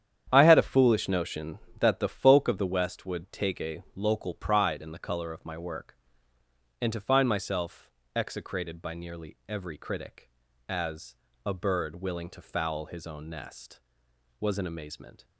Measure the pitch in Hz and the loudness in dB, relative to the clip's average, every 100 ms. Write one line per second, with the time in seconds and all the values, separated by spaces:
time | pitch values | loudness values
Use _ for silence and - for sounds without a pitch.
0 | _ _ - 131 160 151 - 135 127 107 | _ _ 2 6 8 8 6 6 6 4
1 | - 92 82 - 78 80 - - 113 101 | 2 0 0 -6 -8 -10 -16 2 2 2
2 | 101 - 135 143 139 98 95 92 90 - | -4 6 8 8 4 -2 0 0 -2 -4
3 | 95 87 92 - 98 90 80 80 - 95 | -6 -6 -6 -4 -2 -2 -6 -6 -12 -2
4 | 104 107 92 82 - 104 92 78 80 78 | 0 0 -2 -6 0 2 2 -2 -8 -10
5 | - 87 85 80 - 80 87 78 - _ | -4 -4 -4 -8 -10 -10 -8 -8 -12 _
6 | _ _ _ _ _ _ _ _ 117 107 | _ _ _ _ _ _ _ _ -4 -4
7 | - 135 131 101 - 95 85 - _ _ | 2 2 4 0 -2 -4 -4 -10 _ _
8 | _ 117 113 - - 92 85 85 82 85 | _ -6 -4 -8 -6 -6 -6 -8 -8 -8
9 | 85 85 80 - - 107 90 76 - 92 | -8 -10 -12 -16 -8 -6 -6 -10 -6 -6
10 | - - _ _ _ _ - 92 82 80 | -6 -16 _ _ _ _ -6 -4 -4 -6
11 | - _ _ _ 104 95 101 90 78 85 | -14 _ _ _ -6 -2 0 0 -2 -4
12 | 95 87 85 - - 87 82 78 76 87 | -4 -4 -8 -12 -8 -4 -2 -4 -6 -10
13 | 82 76 78 80 55 - - - _ _ | -10 -10 -10 -10 -12 -16 -20 -20 _ _
14 | _ _ _ _ 107 98 87 82 76 - | _ _ _ _ -2 -2 -4 -6 -10 -14
15 | 55 - _ | -18 -20 _